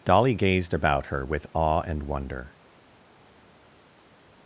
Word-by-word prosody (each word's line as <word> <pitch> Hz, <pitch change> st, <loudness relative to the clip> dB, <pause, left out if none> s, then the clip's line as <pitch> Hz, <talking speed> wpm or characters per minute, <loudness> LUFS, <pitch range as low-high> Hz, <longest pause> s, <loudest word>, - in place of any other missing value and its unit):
Dolly 125 Hz, +5 st, +5 dB
gazed 95 Hz, -3 st, +1 dB
about 70 Hz, -3 st, +1 dB
her 70 Hz, -, -4 dB
with 65 Hz, -, -5 dB
awe 80 Hz, -1 st, +2 dB
and 80 Hz, -4 st, -6 dB
wonder. 70 Hz, -3 st, -8 dB
80 Hz, 110 wpm, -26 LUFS, 70-90 Hz, -, Dolly